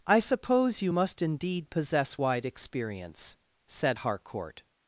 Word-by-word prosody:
"I 205 +3 +9
suppose 250 0 +2
you 185 -2 +1
must 180 +1 +1
indeed 170 +1 -2
possess 150 -4 0
wide 130 -3 +1
experience," 105 - -7 0.3
said - - 0
Harcourt. - - -6
160 Hz, 125 wpm, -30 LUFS, 130-190 Hz, 0.3 s, I